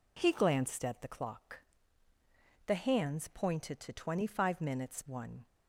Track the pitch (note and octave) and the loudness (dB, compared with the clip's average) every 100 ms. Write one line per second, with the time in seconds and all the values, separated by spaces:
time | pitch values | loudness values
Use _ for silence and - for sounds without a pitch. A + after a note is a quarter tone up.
0 | _ - F4 E4 G3 C3+ B2+ - B2+ - | _ 2 2 6 4 4 2 -2 -4 -6
1 | - - A#2+ G#2 _ - _ _ _ _ | -12 -6 -6 -8 _ -20 _ _ _ _
2 | _ _ _ _ _ _ - F#3+ C4 B3+ | _ _ _ _ _ _ -2 0 4 4
3 | D3 D#3 - - F#3+ D#3+ - C#3+ - - | 4 -2 -6 -2 0 0 -4 -8 -8 -8
4 | - E3+ G#3 - F#3 F3 D3+ C3 C3 - | -2 0 0 2 0 2 -2 -2 -4 -8
5 | - B2+ A#2 A#2+ - _ | -8 -8 -8 -12 -16 _